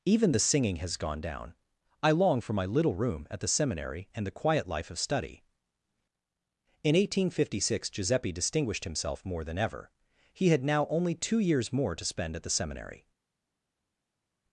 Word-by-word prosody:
"Even 220 +4 +5
the - - +3
singing 120 - +4
has 90 0 -4
gone 75 -1 -5
down. 65 -6 -9 0.5
I 155 - +6
long 165 -5 +4
for 110 - -6
my 95 -3 0
little 150 - +2
room 95 -11 -3
at - - -9
the - - -6
seminary 90 +3 0
and 110 -3 -4
the 95 - -5
quiet 155 -6 +1
life 85 -1 -5
of - - -12
study." - - -3 1.4
In 150 0 +4
eighteen 195 -1 +3
fifty 145 - 0
six - - -1
Giuseppe 105 +1 0
distinguished 95 - -1
himself 80 - -4
more 85 -4 -6
than 80 +4 -7
ever, 110 0 -3 0.4
He 190 -1 +3
had 155 -5 +4
now 150 +1 +2
only 170 +2 0
two 220 +8 0
years 155 - +2
more 135 +1 0
to - - -9
spend 80 0 -3
at 85 - -8
the - - -11
seminary. - - -3
125 Hz, 180 wpm, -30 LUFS, -, 1.4 s, I